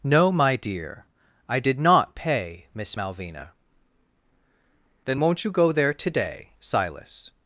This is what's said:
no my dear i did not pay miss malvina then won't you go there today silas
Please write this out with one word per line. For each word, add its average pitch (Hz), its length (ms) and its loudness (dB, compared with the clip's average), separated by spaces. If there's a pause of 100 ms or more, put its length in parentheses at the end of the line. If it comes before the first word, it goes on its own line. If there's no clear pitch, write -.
no 156 280 4
my 139 240 2
dear 90 500 -8 (420)
i 127 120 -2
did 131 200 0
not 165 360 4
pay 92 580 -4
miss 104 220 -8
malvina 90 580 -8 (1500)
then 131 160 -2
won't 165 240 2
you 214 80 -2
go 170 220 4
there 147 200 2
today 95 680 -4
silas - 680 -4 (160)